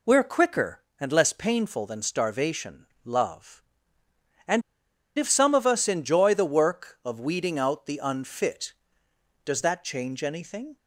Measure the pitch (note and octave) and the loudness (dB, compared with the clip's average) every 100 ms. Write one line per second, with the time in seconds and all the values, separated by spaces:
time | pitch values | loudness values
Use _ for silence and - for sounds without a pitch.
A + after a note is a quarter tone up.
0 | - C4+ C4+ - F4 - F#2+ - _ _ | 6 4 4 2 2 2 -4 -6 _ _
1 | C#3 D#3 D#3 - G#3 A#3 G#3+ A#2+ G#2 A2 | 0 2 2 0 -2 -2 -2 -6 -6 -8
2 | G#2+ - A2 G#2+ D#3 D#3 G2+ - _ _ | -6 -2 -2 0 -4 -4 -12 -16 _ _
3 | A#2 B2 G#2 D#2+ - - _ _ _ _ | -2 0 0 -4 -20 -20 _ _ _ _
4 | _ _ _ _ - A3 - _ _ _ | _ _ _ _ -2 -2 -2 _ _ _
5 | _ - C#4+ - C#4 C#4+ B3 A#3 - F3+ | _ -4 0 4 4 4 2 2 0 -2
6 | B2+ E3 G3+ G3+ F3 D3 D#3 F3+ - - | 2 4 4 4 2 4 2 0 -16 -12
7 | B2 A2+ C3 F3+ F3+ D3+ C3+ D3+ - D3 | -10 -6 -4 -2 -2 0 -2 -2 -8 -6
8 | C#3 C3+ C3 - E3 - - _ _ _ | -4 -6 -8 -4 -4 -4 -14 _ _ _
9 | _ _ _ _ - C#3 E3+ F3 - C3+ | _ _ _ _ -6 -2 -2 -2 -8 -8
10 | B2+ C3 D3 D#3+ E3+ G3+ C#4+ C#4+ | -8 -6 -6 -6 -12 -12 -12 -16